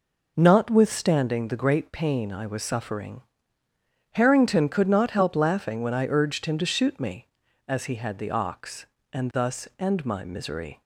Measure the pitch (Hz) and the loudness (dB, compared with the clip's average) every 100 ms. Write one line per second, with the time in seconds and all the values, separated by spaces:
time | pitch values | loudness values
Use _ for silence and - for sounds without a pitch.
0 | _ _ _ - 170 202 214 220 214 - | _ _ _ 4 8 8 6 4 4 2
1 | - 151 123 117 113 117 131 151 - - | 0 2 2 -2 -2 0 2 0 -2 -6
2 | 156 131 104 95 107 107 - 120 - 104 | -2 -2 -4 -6 -8 -8 -4 -6 -4 -8
3 | 101 110 _ _ _ _ _ _ _ _ | -8 -16 _ _ _ _ _ _ _ _
4 | _ - 247 277 247 180 147 - 190 202 | _ 2 4 6 4 2 2 2 2 2
5 | 240 208 185 151 151 196 - 110 120 123 | 2 2 0 2 0 0 -4 -4 -2 -2
6 | 131 147 151 - - 156 175 - 262 - | 0 0 0 -2 -4 -4 -2 0 -2 -2
7 | 113 95 _ _ _ _ - 131 - 113 | -8 -8 _ _ _ _ -6 -6 -4 -6
8 | 117 98 107 113 95 - - - - _ | -6 -6 -4 -4 -4 -8 -16 -16 -20 _
9 | _ 135 127 127 123 - - _ 185 196 | _ -6 -2 -2 -2 -4 -16 _ -4 -2
10 | 123 98 87 87 - 78 80 - | -4 -6 -8 -10 -8 -8 -8 -14